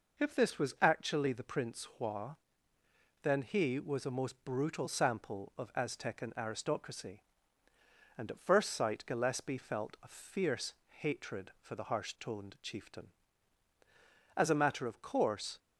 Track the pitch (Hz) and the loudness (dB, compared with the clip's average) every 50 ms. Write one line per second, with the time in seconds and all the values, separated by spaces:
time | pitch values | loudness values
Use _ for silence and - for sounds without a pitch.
0 | _ _ _ _ 294 294 - - 240 - - - 151 131 - _ - 165 160 - | _ _ _ _ 0 0 4 4 4 4 4 0 0 0 4 _ 6 6 6 4
1 | - - - 151 139 139 123 117 127 - - 151 123 117 113 - - - - - | 0 -2 0 2 2 2 0 -2 -6 -4 -2 -2 -2 -2 -4 -8 -12 -12 -6 -4
2 | 123 110 104 101 104 131 156 _ _ _ _ _ _ _ _ _ _ _ _ _ | -2 -2 -2 -2 -6 -8 -10 _ _ _ _ _ _ _ _ _ _ _ _ _
3 | _ _ _ _ - 156 139 139 - - - 208 170 131 123 143 - 160 143 131 | _ _ _ _ 2 2 2 2 0 0 2 2 4 4 2 0 0 -2 -2 -2
4 | - 143 123 131 131 123 - _ _ 143 127 131 143 160 - - 139 120 - - | -2 -2 0 0 0 -2 -4 _ _ -4 0 0 0 0 0 -4 -4 -4 2 4
5 | 156 131 113 107 - - 110 98 98 - _ - 123 - - 135 123 120 - - | 4 4 4 0 -4 -6 -6 -6 -6 -10 _ -10 -10 -4 -2 -2 -2 -2 -4 -4
6 | - 120 104 - - 113 - - 117 110 110 - - - 151 - - - 131 - | -4 -6 -4 -4 -8 -6 -6 -4 -4 -4 -4 -4 -2 -2 -2 -2 -2 -10 -12 -10
7 | - 104 95 - _ _ _ _ _ _ _ _ _ _ _ _ _ _ _ _ | -10 -12 -14 -14 _ _ _ _ _ _ _ _ _ _ _ _ _ _ _ _
8 | - _ _ - 113 101 - - - - 180 208 - - - - 127 110 107 - | -20 _ _ -10 -8 -8 -8 -8 4 6 6 6 6 4 0 2 2 2 2 -2
9 | - - 131 117 120 127 123 - - - 135 123 - - - 107 107 - - _ | -4 -6 -2 0 0 0 0 -2 -4 -4 -6 -6 -4 -4 -4 -4 -4 -6 -8 _
10 | - - - - - - - 196 185 156 123 107 - - - _ _ _ - - | -20 -20 -18 -18 -18 -8 -4 0 0 0 0 0 -4 -8 -8 _ _ _ -16 -4
11 | - 151 131 - - - - 98 95 - - _ _ - 120 104 107 - 123 107 | -2 -2 -2 -2 -6 -8 -8 -8 -8 -12 -18 _ _ -10 -10 -8 -4 -2 -2 -2
12 | 98 - - _ - 131 113 104 101 98 - _ - - - 104 - - - - | -2 -6 -10 _ -8 -6 -6 -6 -8 -12 -16 _ -12 -10 -10 -10 -10 -10 -14 -14
13 | - - _ _ _ _ _ _ _ _ _ _ _ _ _ _ _ _ _ - | -16 -16 _ _ _ _ _ _ _ _ _ _ _ _ _ _ _ _ _ -20
14 | - _ _ _ _ _ _ - 170 147 156 147 147 139 - - 135 117 - _ | -20 _ _ _ _ _ _ 2 4 4 4 4 4 2 2 0 -6 -6 -8 _
15 | - - - 277 185 113 107 - - - - - _ _ _ | -12 -4 0 2 2 2 2 -2 -6 -10 -10 -12 _ _ _